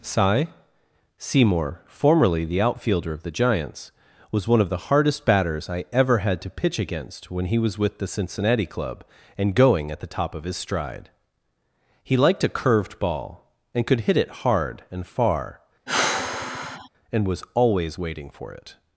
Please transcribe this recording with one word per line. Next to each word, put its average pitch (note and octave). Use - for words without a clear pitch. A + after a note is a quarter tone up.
"Cy" A2
Seymour, F2+
formerly A2+
the F2
outfielder G2
of D#2
the E2
Giants, A2
was G#2+
one A#2
of F#2
the F2
hardest D3
batters E2+
I F2+
ever B2+
had F#2
to -
pitch -
against D#2
when F2+
he A2+
was A2
with G2+
the G2
Cincinnati G#2
club C#2
and G2+
going F2+
at D2+
the -
top E2+
of D#2
his F2+
stride. C2+
He -
liked D3
a -
curved A2
ball, D2+
and A#2+
could A#2+
hit F3+
it -
hard D#2
and F2+
far, D#2+
and G#2+
was F2+
always F#2+
waiting D2+
for A1
it. -